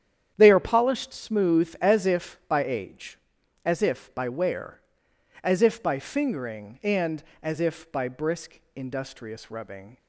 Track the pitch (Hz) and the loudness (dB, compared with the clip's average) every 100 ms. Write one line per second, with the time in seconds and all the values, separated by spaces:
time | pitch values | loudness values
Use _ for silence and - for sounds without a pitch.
0 | _ _ _ - 208 190 - 226 247 254 | _ _ _ 8 8 8 4 2 2 -2
1 | - - - 214 180 165 170 - 185 220 | -6 -16 -4 0 2 2 0 0 2 2
2 | 190 175 - - _ 143 131 117 95 - | 2 0 -4 -20 _ -2 0 -4 -6 -14
3 | - - _ _ _ _ - 170 202 123 | -20 -20 _ _ _ _ -4 0 0 -2
4 | - - 127 135 180 110 - - _ _ | -8 -8 -6 -2 -2 -2 -10 -18 _ _
5 | _ _ _ - 185 180 226 - 170 139 | _ _ _ -8 -2 4 2 2 -4 -4
6 | - 277 294 156 120 110 104 117 208 196 | -4 -2 -2 -4 -8 -10 -14 -8 -4 -2
7 | 170 156 - _ 160 156 165 156 - 139 | -2 -6 -10 _ -8 -2 -2 -4 -10 -6
8 | 127 127 156 170 - - _ - 131 131 | -6 -4 -4 -4 -10 -20 _ -12 -8 -8
9 | 131 - 113 110 - 113 104 98 98 127 | -8 -12 -14 -14 -12 -12 -12 -14 -16 -20